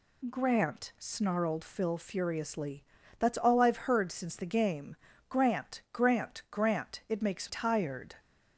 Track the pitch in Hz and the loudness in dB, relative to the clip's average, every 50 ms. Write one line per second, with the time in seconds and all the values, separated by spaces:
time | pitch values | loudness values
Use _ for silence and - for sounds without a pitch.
0 | _ _ _ _ 269 240 247 254 254 262 247 226 175 143 113 - - - - _ | _ _ _ _ -10 -8 -4 -2 0 2 4 4 2 2 0 -8 -16 -16 -16 _
1 | - - - - 208 190 175 175 175 165 156 160 - - - - 190 170 170 160 | -14 -12 -4 -2 0 0 2 2 0 0 -2 -4 -6 -10 -4 -2 -2 -2 -2 -4
2 | - - - 190 180 175 165 156 151 - - 160 147 143 139 143 _ _ _ _ | -6 -6 -4 -2 -2 0 -2 -4 -6 -6 -6 -6 -6 -6 -8 -12 _ _ _ _
3 | _ - - _ - 240 233 - - 240 240 240 247 240 233 - - - 254 220 | _ -20 -4 _ 0 0 0 4 4 4 6 8 6 4 4 0 0 2 2 2
4 | 190 170 - - 185 165 - - 190 170 214 226 220 202 165 143 143 - - _ | 2 -2 -6 -8 -8 -10 -8 -8 -6 -2 0 2 2 2 0 -4 -8 -12 -16 _
5 | _ - - _ _ _ - 262 262 247 202 143 - _ - - _ _ - - | _ -20 -20 _ _ _ 0 2 4 4 2 0 -6 _ -16 -16 _ _ -2 2
6 | 240 247 247 214 135 - - - - _ - 208 214 220 208 156 - _ - - | 4 4 4 2 0 -6 -10 -18 -18 _ -2 0 2 2 2 0 -4 _ -14 -18
7 | _ - 220 202 214 208 180 - - - - - - 226 226 220 185 139 131 123 | _ -4 -2 0 0 -2 -2 -2 -8 -10 -8 -4 -2 0 2 2 0 -2 -4 -8
8 | - - - - _ _ _ _ _ _ _ | -12 -14 -18 -20 _ _ _ _ _ _ _